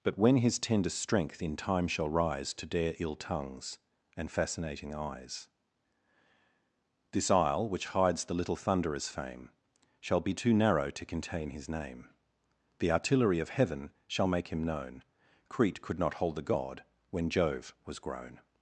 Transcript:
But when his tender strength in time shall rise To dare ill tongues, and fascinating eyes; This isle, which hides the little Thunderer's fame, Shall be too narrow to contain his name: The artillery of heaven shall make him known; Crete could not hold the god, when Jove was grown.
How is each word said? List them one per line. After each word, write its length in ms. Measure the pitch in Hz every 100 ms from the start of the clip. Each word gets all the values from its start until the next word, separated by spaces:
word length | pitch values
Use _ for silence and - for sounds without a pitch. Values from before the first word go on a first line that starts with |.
But 140 | 104 95
when 200 | 110 135
his 200 | 120 -
tender 320 | - 110 90
strength 520 | - - 110 73 -
in 140 | 85
time 320 | 76 - 92 87
shall 220 | - 76
rise 440 | 82 82 71 69
To 100 | -
dare 300 | 82 85 82 78
ill 160 | 82
tongues, 640 | 73 - 85 69 65 - - _ _ _ -
and 140 | 82
fascinating 640 | - 80 - 80 69 73
eyes; 520 | 76 76 64 64 - - _ _ _ _ _ _ _ _ _ _ _ _ _ _ _ _
This 180 | 101 -
isle, 400 | 95 76 76 110
which 240 | 90 -
hides 320 | 95 92 85
the 80 | -
little 220 | 87 90
Thunderer's 520 | 85 - 95 82 69 -
fame, 440 | - 67 62 62 _ _ _ _ _
Shall 220 | - 90
be 120 | 82
too 200 | 92 117
narrow 340 | 107 107 82 69
to 160 | -
contain 460 | - 82 - 85 76
his 180 | 71 69
name: 400 | 80 69 62 - _ _ _ _ _ _ _
The 100 | 87
artillery 480 | 82 - 135 113 85
of 120 | 80
heaven 420 | - 110 71 73 _ _
shall 180 | -
make 240 | 95 87 -
him 160 | 80
known; 400 | 80 76 65 65 _ _ _ _ _
Crete 320 | - 104 -
could 160 | - 85
not 160 | 82
hold 220 | - 87 78
the 60 |
god, 420 | 71 82 65 67 _ _ _
when 180 | 90 85
Jove 460 | 92 82 65 - _
was 140 | - 71
grown. 420 | - 64 62 64 _ _